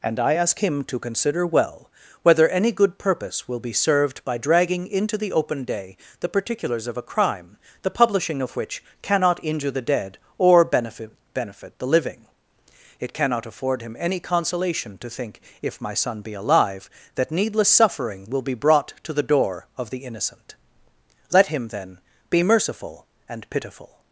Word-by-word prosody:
"And 110 0 -3
I - - +3
ask 175 +2 +3
him 150 -9 0
to 125 -2 -5
consider 145 +9 0
well 170 -2 0 0.3
whether 160 -1 +7
any 195 +6 +2
good 200 -4 +2
purpose 190 -3 -2
will 120 -1 -5
be 120 -1 -8
served 145 -1 +2
by 125 -2 -2
dragging 175 +7 +2
into 210 +2 -1
the 210 -2 -4
open 155 -3 -1
day 95 -5 -7 0.2
the 175 - -3
particulars 195 - -3
of 120 - -6
a 125 - -5
crime, - - -2 0.2
the 190 - -2
publishing 195 - +2
of 125 - -5
which - - -6 0.2
cannot 185 -3 +2
injure 155 -3 -2
the 135 - -4
dead 110 -7 -2 0.2
or 180 -2 +7
benefit 115 -4 -3 0.2
benefit 105 -6 -8
the 125 - -5
living. 135 -6 +1 0.7
It - - -7
cannot 120 -3 -1
afford 130 +3 -4
him 115 -1 -11
any 175 +2 -2
consolation 175 - -2
to 120 - -10
think, 115 -2 -9 0.2
if - - -5
my - - -6
son 115 -4 -1
be 105 +1 -10
alive, 95 -1 +2 0.3
that 130 - -2
needless 210 +4 +2
suffering 120 - +4
will 135 +1 -2
be 130 0 -4
brought 150 +3 +3
to 155 - -6
the 145 0 0
door 100 - 0
of 125 -4 -6
the 130 - -7
innocent. 125 -5 -6 0.8
Let 190 +2 +7
him, 135 -9 -4
then, 95 -4 -10 0.3
be 170 0 +4
merciful 220 +4 0 0.2
and - - -11
pitiful." - - -8
145 Hz, 175 wpm, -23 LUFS, 120-175 Hz, 0.8 s, whether